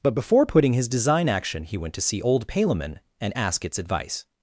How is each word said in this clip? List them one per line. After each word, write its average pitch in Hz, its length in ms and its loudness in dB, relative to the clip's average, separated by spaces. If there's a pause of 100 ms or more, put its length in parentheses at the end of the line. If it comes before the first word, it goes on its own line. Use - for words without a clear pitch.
But 131 120 2
before 233 300 4
putting 139 280 4
his 123 140 0
design 139 420 0
action, 92 340 -4
he 87 140 -8
went 82 160 -6
to - 80 -8
see 101 200 -2
old 120 300 2
Palemon 98 520 -2 (220)
and 104 140 -2
ask 104 300 -2
its - 140 -6
advice. 87 480 -4 (160)